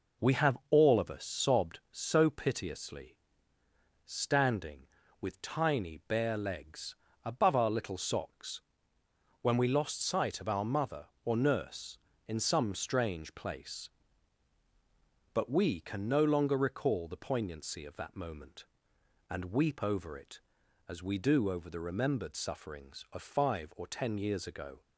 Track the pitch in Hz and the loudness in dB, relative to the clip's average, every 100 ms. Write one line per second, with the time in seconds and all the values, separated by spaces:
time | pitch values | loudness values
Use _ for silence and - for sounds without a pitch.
0 | _ _ 123 131 147 131 _ 151 156 113 | _ _ 2 6 4 2 _ 8 10 8
1 | 85 69 - - - 120 85 - _ - | 4 -6 -8 -2 4 4 2 -6 _ -12
2 | - 160 160 - 143 - 87 73 - 71 | 0 4 4 4 -2 -2 -6 -8 -10 -12
3 | 67 _ _ _ _ _ _ _ _ _ | -14 _ _ _ _ _ _ _ _ _
4 | - - - 143 131 107 78 69 67 _ | -12 -8 2 4 4 2 -4 -12 -20 _
5 | _ _ 127 - - 156 160 139 87 78 | _ _ -8 -6 -8 0 2 2 -2 -8
6 | _ 110 113 107 101 82 73 - - - | _ 0 0 -2 -2 -6 -10 -14 -14 -14
7 | _ _ 117 120 190 139 110 110 - 92 | _ _ -12 2 4 6 2 0 -4 -8
8 | - 110 78 _ - - _ _ _ _ | -2 -2 -4 _ -14 -14 _ _ _ _
9 | _ _ _ _ 123 120 123 139 151 - | _ _ _ _ 2 4 4 2 0 -4
10 | - 180 123 - 95 101 107 147 135 71 | -2 0 0 -2 -2 0 0 -2 -2 -6
11 | - _ - 117 143 117 67 - - - | -14 _ -2 2 4 2 -2 -12 -14 -16
12 | _ _ - 110 - 165 113 92 - 131 | _ _ -6 -4 0 2 0 -4 -2 0
13 | 113 85 80 - 98 67 - - - _ | 0 -2 -10 -8 -8 -8 -10 -14 -14 _
14 | _ _ _ _ _ _ _ _ _ _ | _ _ _ _ _ _ _ _ _ _
15 | _ _ _ 113 113 147 196 87 - 104 | _ _ _ -2 0 2 2 0 -6 -6
16 | 104 143 151 147 143 139 135 - 139 98 | 0 2 4 4 2 2 0 0 0 0
17 | 82 90 - 127 101 80 - 87 73 - | -4 -10 -4 -2 -2 -6 -10 -10 -12 -10
18 | 80 98 85 76 73 - - _ _ _ | -10 -8 -8 -10 -14 -18 -20 _ _ _
19 | _ _ _ 90 90 110 160 - 104 101 | _ _ _ -6 -2 0 0 0 -2 -2
20 | 80 69 - - _ _ _ _ - 87 | -4 -12 -14 -20 _ _ _ _ -12 -8
21 | 90 101 127 147 98 90 85 85 85 92 | -4 0 2 2 2 -2 -6 -8 -4 -2
22 | 131 135 82 - - 78 - 73 67 - | 0 0 -4 -6 -8 -8 -10 -12 -14 -18
23 | - 92 - - 143 98 78 - 90 - | -14 -14 -4 0 0 -2 -8 -12 -10 -4
24 | 127 104 104 98 - 78 71 65 _ | -4 -2 -2 -4 -6 -10 -12 -14 _